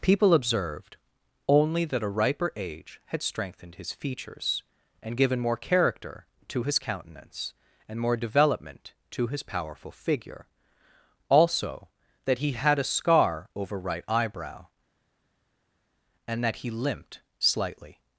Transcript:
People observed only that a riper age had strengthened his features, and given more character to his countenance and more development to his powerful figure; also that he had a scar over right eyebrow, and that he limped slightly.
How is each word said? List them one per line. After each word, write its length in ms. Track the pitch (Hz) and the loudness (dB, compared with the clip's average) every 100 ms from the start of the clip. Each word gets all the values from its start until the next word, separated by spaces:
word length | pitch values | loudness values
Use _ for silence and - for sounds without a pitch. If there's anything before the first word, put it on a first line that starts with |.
People 320 | - 196 202 | 4 6 6
observed 640 | 160 123 110 85 73 - - _ _ _ _ - | 6 4 -2 -2 -8 -14 -20 _ _ _ _ 4
only 380 | 143 151 165 | 6 6 0
that 180 | 165 123 | 0 -2
a 60 | 101 | -2
riper 420 | 101 113 147 175 | 2 0 2 -4
age 440 | - 92 78 - - | -4 -6 -8 -14 -20
had 160 | _ 156 | _ -6
strengthened 540 | - - 95 - 87 | -4 -4 -6 -8 -16
his 160 | 85 90 | -12 -12
features, 720 | - 139 127 - - - - _ _ _ _ | -6 -6 -6 -10 -8 -4 -4 _ _ _ _
and 160 | 113 120 | -8 2
given 220 | 131 127 | 2 2
more 180 | 120 117 | 0 -2
character 680 | - 185 151 - 82 - _ _ - | 2 2 2 -2 -14 -14 _ _ -6
to 160 | 131 | -4
his 160 | 123 143 | -2 -4
countenance 760 | - 95 85 76 - - - _ _ _ - | -4 -8 -10 -18 -16 -12 -12 _ _ _ -10
and 120 | 113 | -2
more 180 | 117 117 | 0 0
development 760 | 113 131 151 123 76 69 - _ _ | 2 4 4 2 -6 -18 -20 _ _
to 160 | - 120 | -4 -4
his 160 | 139 | -4
powerful 480 | - 92 78 76 - | -6 -6 -6 -10 -14
figure; 560 | - - 143 - - - _ _ _ _ _ _ _ _ | -8 -2 -2 -4 -16 -18 _ _ _ _ _ _ _ _
also 580 | 139 170 - 87 67 - _ _ _ | 6 6 2 -4 -8 -16 _ _ _
that 140 | - 127 | -2 0
he 140 | 143 | 0
had 260 | 120 143 143 | 0 2 2
a 40 | |
scar 680 | 135 - - 165 104 80 92 | 0 -2 4 4 4 0 -10
over 240 | 104 95 101 | -8 -6 -6
right 240 | 90 85 - | -4 -6 -2
eyebrow, 580 | 113 113 98 76 - 87 _ _ _ _ _ _ _ _ _ _ _ _ _ _ _ - | -2 0 -6 -10 -12 -18 _ _ _ _ _ _ _ _ _ _ _ _ _ _ _ -6
and 180 | 117 | -2
that 120 | 117 - | -2 -2
he 120 | 120 | -6
limped 540 | 113 135 92 - - _ _ | -4 -4 -4 -12 -20 _ _
slightly. 640 | - - 92 - - - _ | -2 0 -2 -6 -18 -20 _